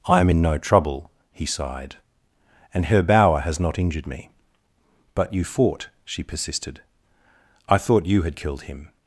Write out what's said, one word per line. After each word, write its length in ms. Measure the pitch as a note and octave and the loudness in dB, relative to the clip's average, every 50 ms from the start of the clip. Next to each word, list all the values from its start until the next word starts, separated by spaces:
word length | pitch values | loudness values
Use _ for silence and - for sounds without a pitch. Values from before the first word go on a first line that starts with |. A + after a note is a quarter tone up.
| _ | _
"I 140 | - F2+ F2+ | 2 2 4
am 100 | F#2 F2+ | 4 4
in 120 | E2+ E2 | 4 4
no 180 | E2 E2 D2+ D2 | 2 0 0 -2
trouble," 520 | - - G#2 G2 D2+ D2+ C#2 C#2 - _ _ _ _ _ | 0 4 4 4 4 2 -8 -8 -12 _ _ _ _ _
he 140 | _ - D#2+ | _ -10 -8
sighed, 500 | - - - D2 C2 C2 C2 C2+ C2 - _ _ _ _ _ _ _ _ _ _ _ _ _ _ _ | -8 -6 -8 -8 -8 -8 -12 -14 -16 -18 _ _ _ _ _ _ _ _ _ _ _ _ _ _ _
"and 140 | - F#2 E2 | -4 -4 0
Herr 160 | D#2 A2 G2+ | 2 2 2
Bauer 380 | F2 F2 G#2 A2 G#2 F2+ D#2 D2 | 4 6 6 6 6 6 4 2
has 200 | D2+ E2+ D#2 D#2 | -2 -4 -4 -2
not 180 | F2+ D#2+ - - | -2 -2 -2 -2
injured 280 | F2+ F2 D#2 D#2+ C#2 | -2 -2 -4 -6 -8
me." 240 | - C2 D#2 - - _ _ _ _ _ _ _ _ _ _ _ _ _ _ _ _ _ | -10 -12 -12 -16 -20 _ _ _ _ _ _ _ _ _ _ _ _ _ _ _ _ _
"But 200 | - F#2 - G2+ | -6 -4 -2 -2
you 100 | F#2 E2+ | -4 -4
fought," 440 | - - - C3 G2 - - - - _ _ _ | -4 0 0 0 0 0 -4 -14 -18 _ _ _
she 180 | - - - | -12 -12 -12
persisted. 580 | E2 - - D2+ - - E2 - - - C#2+ - _ _ _ _ _ _ _ _ _ _ _ _ _ _ _ _ _ - | -10 -10 -10 -10 -8 -8 -10 -10 -10 -12 -16 -16 _ _ _ _ _ _ _ _ _ _ _ _ _ _ _ _ _ 2
"I 100 | G2 F#2+ | 2 2
thought 280 | - - A#2+ G#2 E2 | 4 2 2 2 4
you 160 | F2+ G2+ G2 | 2 0 2
had 140 | E2 D#2+ C#2+ | 2 0 -6
killed 260 | - - D2+ C#2 C#2 | -6 -8 -8 -8 -8
him. 280 | - - C#2+ C#2 D2 - _ _ _ | -12 -14 -16 -16 -16 -20 _ _ _